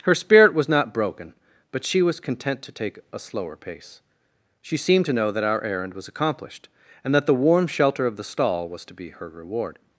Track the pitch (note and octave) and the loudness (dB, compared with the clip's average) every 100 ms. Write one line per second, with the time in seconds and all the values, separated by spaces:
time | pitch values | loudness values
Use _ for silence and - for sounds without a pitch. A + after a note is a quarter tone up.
0 | - E3+ - G#3+ G#3+ D#3 C#3+ D3 A2+ A2+ | 2 0 6 8 8 4 2 0 0 -2
1 | G#2 - E2+ _ _ _ _ C3 - F#3 | -2 -4 -18 _ _ _ _ -8 -2 2
2 | F3 D#3 - B2 C#3 C3 - - G#2+ - | 2 0 -6 -4 -4 -6 -10 -8 -8 -8
3 | _ A2+ - G#2+ E2+ D#2 - E2 - - | _ -14 -8 -8 -8 -10 -12 -14 -16 -20
4 | _ _ _ _ _ _ - D#3 - F#3 | _ _ _ _ _ _ -8 -4 2 4
5 | D#3+ A#2+ G#2+ G#2 G#2+ G#2+ A2 F#2+ F#2 F#2 | 4 0 0 0 0 0 -2 -4 -6 -10
6 | - - D#3 D3 - - - _ _ - | -16 -4 -4 -4 -12 -18 -20 _ _ -12
7 | C3 C#3+ C#3+ B2+ D3 F3 F3 - C#3 C3+ | 0 0 2 2 4 4 2 2 0 2
8 | B2+ G#2 G#2 - B2 F2 E2+ F2 - F2+ | -4 -4 -10 -4 -2 -2 -6 -10 -16 -16
9 | E2+ - E2+ E2 E2+ A2+ G2 - _ | -16 -12 -14 -14 -8 -6 -6 -10 _